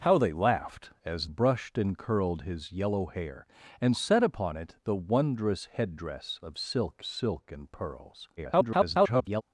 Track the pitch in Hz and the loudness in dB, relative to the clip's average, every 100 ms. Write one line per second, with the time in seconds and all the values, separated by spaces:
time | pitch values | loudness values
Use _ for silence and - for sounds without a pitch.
0 | 175 185 107 78 107 101 - - - _ | 6 6 6 4 2 2 -2 -16 -20 _
1 | - 85 80 76 123 127 - - 98 92 | -6 -6 -6 2 2 2 -4 -2 0 -2
2 | - 107 90 85 71 85 73 90 101 101 | -2 0 0 -2 -6 -8 -8 -4 -2 0
3 | 92 92 80 67 - - - - 123 120 | -2 -6 -8 -10 -18 -20 -20 -2 0 2
4 | - 220 226 - 90 78 85 - - 98 | 4 4 4 0 -4 -4 -10 -8 -4 -2
5 | 87 120 147 120 107 95 - - 110 78 | 2 2 2 0 0 -2 -4 -4 -4 -4
6 | 85 71 - - 85 73 - - - _ | -8 -8 -10 -12 -12 -12 -4 -2 -2 _
7 | - - 117 80 - 71 73 - 82 65 | -12 -4 -4 -4 -8 -14 -14 -10 -10 -10
8 | 52 - - - 76 175 117 113 208 170 | -18 -20 -18 -12 0 2 4 2 2 4
9 | 196 123 - 104 - | 4 4 0 -4 -4